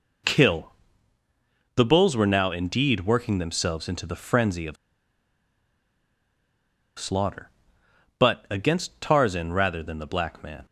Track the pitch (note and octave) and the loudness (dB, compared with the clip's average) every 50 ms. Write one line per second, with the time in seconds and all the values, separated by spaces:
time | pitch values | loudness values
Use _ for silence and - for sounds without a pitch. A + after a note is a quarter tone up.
0 | _ _ _ _ _ - - - C#3 G#2 E2+ D#2+ - - _ _ _ _ _ _ | _ _ _ _ _ -2 2 4 4 4 2 -2 -8 -14 _ _ _ _ _ _
1 | _ _ _ _ _ _ _ _ _ _ _ _ _ _ _ - A#2+ A2+ D3+ F3 | _ _ _ _ _ _ _ _ _ _ _ _ _ _ _ 2 4 6 6 6
2 | G3 G3 C3+ A2+ G#2 G2+ G2 G2 F#2+ F#2+ E2+ F2 F2+ F2+ - A#2+ C#3 C#3+ A#2+ F#2 | 6 4 4 2 2 4 4 2 2 0 -2 -4 -4 -2 -2 0 0 0 0 0
3 | E2+ G2+ A#2 A#2+ - - G#2 F#2 E2+ E2+ - - - F2+ D#2+ E2 - - F2+ - | 0 0 -2 0 0 -2 -2 -2 -2 -4 -4 -4 -4 -4 -4 -4 -6 -8 -8 -8
4 | - E2 E2+ - - - - B2 A2+ G#2 F2+ F2 D#2+ D#2 D2+ _ _ _ _ _ | -8 -10 -12 -12 -4 0 0 2 2 0 -2 -4 -8 -10 -12 _ _ _ _ _
5 | _ _ _ _ _ _ _ _ _ _ _ _ _ _ _ _ _ _ _ _ | _ _ _ _ _ _ _ _ _ _ _ _ _ _ _ _ _ _ _ _
6 | _ _ _ _ _ _ _ _ _ _ _ _ _ _ _ _ _ _ _ - | _ _ _ _ _ _ _ _ _ _ _ _ _ _ _ _ _ _ _ -14
7 | - - F#2+ F#2+ G2+ F#2 - - - _ _ _ _ _ _ _ _ _ _ _ | -8 -4 -2 -2 -2 -2 -6 -8 -20 _ _ _ _ _ _ _ _ _ _ _
8 | _ _ _ _ B2+ A#2 G2+ - - _ G#2 G2 G2+ D3 E3 F3+ - - _ _ | _ _ _ _ 2 2 2 -2 -8 _ -8 -2 0 0 0 0 -4 -10 _ _
9 | - - D#3+ C#3+ C3 G#2 F2 F2+ E2 E2 E2+ F#2+ G2 F#2 E2 E2 D#2 E2 D#2+ D#2 | -2 2 4 4 4 2 0 -2 -4 -2 0 0 0 0 0 -4 -8 -8 -8 -10
10 | D2+ D2 - F2+ E2+ D#2 - - - D#2 D#2 C2+ - _ | -8 -6 -4 -4 -4 -4 -8 -14 -16 -14 -14 -16 -16 _